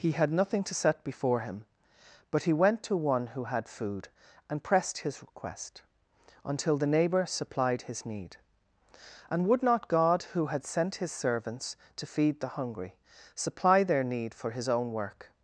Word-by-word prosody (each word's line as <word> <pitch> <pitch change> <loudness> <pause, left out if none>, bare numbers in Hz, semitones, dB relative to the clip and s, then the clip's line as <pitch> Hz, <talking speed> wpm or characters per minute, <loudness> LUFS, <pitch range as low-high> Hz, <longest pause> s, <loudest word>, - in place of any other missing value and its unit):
He 165 -2 +2
had 155 -1 +2
nothing 195 +4 +2
to 190 - -6
set 155 -4 +2
before 130 -3 0
him, 105 -1 -9 0.7
but 155 - +1
he 170 - +3
went 200 +7 +5
to 200 - +1
one 135 -6 +1
who 130 +2 -7
had 115 -2 -4
food, 100 -4 -7 0.4
and 150 -1 -4
pressed 185 -2 +2
his 145 -3 -4
request, - - -11 0.6
until 145 +2 0
the 145 0 0
neighbor 170 +5 +3
supplied 130 -5 -1
his 120 -2 -8
need. 105 -6 -10 0.9
And 170 +2 +1
would 245 +5 +4
not 240 -3 +3
God, 165 +1 +4
who 170 -4 0
had 145 -2 -3
sent 175 +3 -1
His 180 -5 -4
servants 120 -1 -3 0.2
to 150 - -6
feed 150 -1 +1
the 130 - -6
hungry, 110 -8 -7 0.4
supply 190 +1 +5
their 140 -8 +2
need 120 -2 -4
for 115 - -6
His 125 -1 -4
own 120 -1 0
work? 105 -3 -7
150 Hz, 175 wpm, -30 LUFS, 120-175 Hz, 0.9 s, went